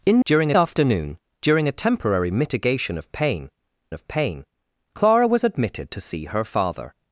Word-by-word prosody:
In 210 +5 +5
during 155 -1 +3
afternoon, 115 - +2 0.2
during 155 -1 +3
a - - -1
temporary 105 - 0
mitigation 125 - -1
of 80 - -12
pain 125 - -3 0.4
of - - -13
pain, 130 - -3 0.5
Clara 225 +3 +5
was 240 0 +2
admitted 130 - -2
to - - -8
see 80 -2 -4
her 110 +1 -3
father. 110 - -4
140 Hz, 150 wpm, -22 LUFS, -, 0.5 s, In